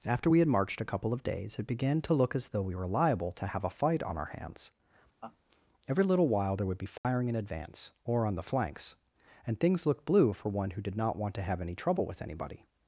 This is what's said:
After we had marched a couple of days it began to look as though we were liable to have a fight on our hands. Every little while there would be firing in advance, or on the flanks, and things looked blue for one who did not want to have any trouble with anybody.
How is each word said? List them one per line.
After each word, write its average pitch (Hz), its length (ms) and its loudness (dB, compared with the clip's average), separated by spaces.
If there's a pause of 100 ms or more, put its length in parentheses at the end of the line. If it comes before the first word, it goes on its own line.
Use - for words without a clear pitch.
After 123 280 2
we 165 100 8
had 165 80 6
marched 98 320 2
a 107 60 -2
couple 110 260 -2
of - 120 -4
days 92 360 -4
it 110 60 -4
began 135 360 0
to - 120 0
look 131 200 4
as 131 160 -2
though 101 120 0
we 95 140 -2
were 90 120 -4
liable 104 460 0
to - 140 -6
have 101 180 -4
a 90 40 0
fight 156 320 0
on 90 140 -4
our 73 160 -6
hands. - 400 -12 (1160)
Every 170 160 2
little 180 240 4
while 98 260 2
there 98 120 0
would 92 120 -2
be 95 80 -6
firing 123 400 -2
in 117 80 -2
advance, - 560 -6 (140)
or 120 200 2
on 101 120 0
the 82 60 -4
flanks, - 520 -4 (500)
and 113 140 -2
things 180 260 2
looked 143 200 0
blue 160 280 6
for - 160 -6
one 98 220 -2
who 92 100 -6
did 101 140 -6
not 110 220 0
want 104 180 -4
to 101 80 -4
have 87 180 -2
any 87 140 -4
trouble 175 320 0
with - 160 -10
anybody. 78 420 -10 (240)